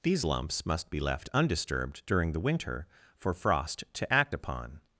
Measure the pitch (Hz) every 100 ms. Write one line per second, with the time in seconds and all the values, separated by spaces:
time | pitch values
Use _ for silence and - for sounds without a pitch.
0 | 160 180 85 65 67 - - 80 - 76
1 | 71 67 - 131 160 78 - 67 65 -
2 | - 95 82 78 117 160 - 64 76 -
3 | - _ 95 87 110 78 76 - - -
4 | - 131 143 73 - 64 60 76 _